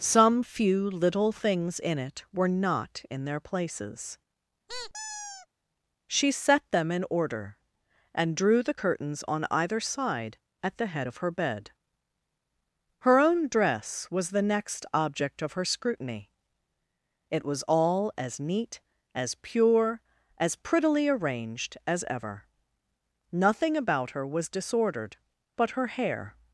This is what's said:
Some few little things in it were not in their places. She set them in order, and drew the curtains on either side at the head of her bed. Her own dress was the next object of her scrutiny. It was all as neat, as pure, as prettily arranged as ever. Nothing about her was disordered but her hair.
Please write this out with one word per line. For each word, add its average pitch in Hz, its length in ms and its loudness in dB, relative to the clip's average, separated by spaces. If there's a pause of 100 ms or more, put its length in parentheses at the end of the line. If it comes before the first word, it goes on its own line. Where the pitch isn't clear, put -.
Some 226 400 6
few 196 480 2
little 190 420 2
things 175 480 0
in 156 200 0
it 131 240 -8 (100)
were 185 140 2
not 185 640 0
in 135 140 -6
their 147 140 -2
places. 151 760 -6 (1900)
She - 240 2
set 285 400 2
them 170 220 0
in 180 180 0
order, 117 480 -2 (560)
and 165 220 0
drew 220 260 4
the 285 140 -2
curtains 147 520 -4
on 156 240 -2
either 175 300 0
side 143 600 -4 (220)
at 190 160 -4
the 233 100 -2
head 151 200 -4
of 123 140 -6
her 180 120 -2
bed. 135 420 -4 (1300)
Her 254 200 6
own 320 300 4
dress 165 600 0
was 180 220 -2
the 202 100 0
next 208 520 -2
object 151 500 -2
of 151 120 -6
her 185 100 -2
scrutiny. 120 640 -4 (1000)
It 156 140 -2
was 143 220 -4
all 175 520 2
as 131 220 -8
neat, 180 400 -4 (380)
as 127 260 -4
pure, 226 580 2 (380)
as 233 160 0
prettily 294 540 2
arranged 123 680 -4 (120)
as 175 200 0
ever. 107 380 -6 (880)
Nothing 214 420 4
about 160 360 0
her 139 140 -4
was 156 240 -4
disordered 185 680 -2 (400)
but 226 140 2
her 262 180 -2
hair. 113 480 -4 (160)